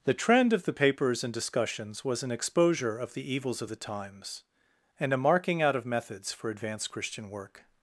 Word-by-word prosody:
The - - +3
trend 240 +1 +6
of 220 -5 +3
the 155 - -2
papers 140 -4 +3
and 125 - -4
discussions 110 -2 -3
was 125 -2 -2
an 130 - -4
exposure 130 -2 +2
of 120 0 -8
the 135 0 -6
evils 130 -4 -3
of 115 - -7
the 110 - -9
times, 100 -2 -10 0.6
and 140 -1 0
a - - +4
marking 170 +5 +3
out 145 -2 +5
of 125 -3 -3
methods 115 -5 -4
for 115 - -7
advanced 110 0 -5
Christian 110 -5 -7
work. 100 -1 -13
120 Hz, 200 wpm, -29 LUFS, 110-140 Hz, 0.6 s, trend